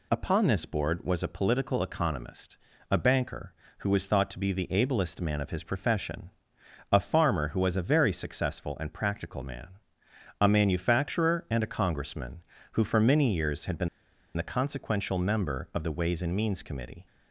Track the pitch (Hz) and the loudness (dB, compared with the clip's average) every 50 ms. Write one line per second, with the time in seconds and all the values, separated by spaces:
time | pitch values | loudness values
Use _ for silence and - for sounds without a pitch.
0 | _ _ 113 - - - 185 214 226 156 110 90 - - - 76 73 78 85 92 | _ _ -2 -2 2 0 2 4 4 4 4 2 0 -2 -2 0 2 2 0 0
1 | - 78 90 85 87 80 - - 98 101 123 127 131 - 135 113 90 - - - | 0 -2 0 0 0 -6 -2 0 2 2 2 0 0 -2 -2 -2 -2 -4 -2 -2
2 | 87 80 76 64 58 - - - - - - _ _ _ _ _ - _ 101 90 | -2 -2 -2 -4 -8 -10 -12 -14 -16 -16 -16 _ _ _ _ _ -4 _ -2 2
3 | - 127 135 131 123 - - - - 90 _ _ _ - _ _ - 98 98 98 | 2 2 2 2 0 -2 -8 -10 -12 -14 _ _ _ -20 _ _ 0 2 2 2
4 | - - 107 98 98 - - 92 98 98 92 95 87 - 95 98 123 139 139 107 | 2 2 2 2 2 0 -2 -4 -2 -2 0 -2 -2 0 2 2 2 2 2 0
5 | 92 82 - - 90 78 76 73 71 - 78 76 - - 95 92 - 120 113 104 | 0 0 -2 -4 -2 -2 -2 -2 -4 -4 -6 -8 -4 -6 -8 -2 0 0 0 0
6 | - - - - 78 - _ _ _ _ _ _ - - - - - _ - 101 | -2 -6 -10 -10 -12 -16 _ _ _ _ _ _ -20 -20 -20 -20 -2 _ 2 2
7 | - - - 160 160 139 107 82 76 76 78 92 92 92 82 92 87 104 147 165 | 2 2 2 4 4 4 4 2 0 0 0 2 0 2 2 0 0 2 2 2
8 | 151 107 87 - - - - - - 76 - - - 76 69 - 78 78 - - | 4 2 0 -2 -4 -4 -2 -2 -2 -2 -2 -4 -6 -6 -6 -4 -6 -8 -6 -4
9 | 107 104 101 - - - - 69 64 67 62 60 - 92 92 - _ _ _ _ | -4 -4 -4 -4 -10 -10 -8 -8 -8 -8 -8 -10 -12 -16 -20 -20 _ _ _ _
10 | _ _ - - - - - _ 104 101 104 107 104 101 92 90 - - 120 123 | _ _ -20 -20 -20 -20 -2 _ 2 4 6 4 4 4 2 2 2 2 2 2
11 | 147 - - - 165 165 170 170 - _ 117 117 113 - - - 104 90 80 69 | 0 -2 -2 0 0 0 0 -2 -2 _ -2 -2 -2 -2 -2 -2 0 0 0 -2
12 | 69 - - 76 65 60 - 85 - _ - - - - - - 110 - - 110 | -4 -6 -6 -8 -8 -8 -10 -14 -16 _ -20 -20 -20 -4 0 0 0 2 4 4
13 | 107 120 143 156 147 123 98 82 78 76 73 - - - 87 78 90 85 _ _ | 4 4 4 4 2 2 2 2 0 0 -2 -2 -2 -4 -2 -2 -2 -4 _ _
14 | _ _ _ _ _ _ - 82 - - - 127 135 143 - 139 - - 110 98 | _ _ _ _ _ _ -6 -6 -6 -2 -2 -2 -2 -2 -4 -8 -4 -2 -2 -2
15 | - - 95 90 90 98 107 110 95 73 67 65 - - - 85 78 82 76 78 | 0 -2 -2 0 0 0 0 0 -2 -2 -4 -6 -6 -4 -6 -4 -2 -2 -2 0
16 | 85 85 87 80 85 85 90 101 110 110 95 - - - 73 67 60 - - - | 0 0 0 0 -2 -2 -2 0 0 -2 -2 -4 -6 -8 -8 -8 -8 -10 -14 -18
17 | 98 _ _ _ _ _ | -18 _ _ _ _ _